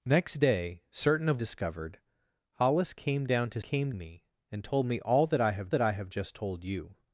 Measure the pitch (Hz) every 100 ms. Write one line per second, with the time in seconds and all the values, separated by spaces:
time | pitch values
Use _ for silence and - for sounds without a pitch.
0 | 123 156 - 143 135 98 87 87 _ -
1 | 147 156 160 127 117 - 90 82 80 -
2 | _ _ _ _ _ _ 127 151 185 -
3 | - 139 131 123 120 113 - 139 139 104
4 | 82 85 _ _ _ 104 - 139 127 117
5 | 104 131 160 143 110 98 92 135 113 101
6 | 95 104 95 - 101 90 90 95 85 -
7 | _